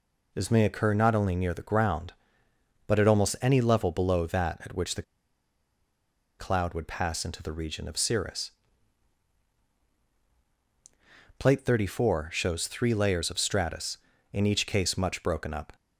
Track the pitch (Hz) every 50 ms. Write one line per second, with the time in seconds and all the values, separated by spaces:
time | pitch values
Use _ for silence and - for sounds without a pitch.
0 | _ _ _ _ _ _ _ - 98 - 117 113 107 98 - - - 107 104 104
1 | 110 117 110 107 101 95 87 90 92 87 85 - - - 104 107 110 104 82 76
2 | 82 87 - _ _ _ _ _ _ _ _ _ _ _ _ _ _ - 107 101
3 | 104 110 107 104 101 - - - - 131 139 131 120 117 113 107 - 90 80 95
4 | 90 92 92 87 85 82 - 92 87 80 80 - - - - 95 87 - - -
5 | - _ _ _ _ _ _ _ _ _ _ _ _ _ _ _ _ _ _ _
6 | _ _ _ _ _ _ _ _ - - 98 90 87 87 85 85 80 - - -
7 | 92 85 82 - - 87 82 - - 80 78 82 80 80 - - 80 78 78 -
8 | - - 120 107 87 - - - - - _ _ _ _ _ _ _ _ _ _
9 | _ _ _ _ _ _ _ _ _ _ _ _ _ _ _ _ _ _ _ _
10 | _ _ _ _ _ _ _ _ _ _ _ _ _ _ _ _ _ - _ _
11 | _ _ - - _ _ _ _ - 131 139 135 - - 123 - - - - -
12 | 123 110 87 78 78 82 - - - 95 82 82 - - - - 123 120 113 101
13 | 104 101 92 85 82 - - - - - - 98 87 80 82 82 - - - _
14 | _ _ _ _ _ _ - 101 101 104 104 - - - - 104 90 - - -
15 | 95 87 - - - 92 82 78 - 78 76 76 76 - - _ _ _ _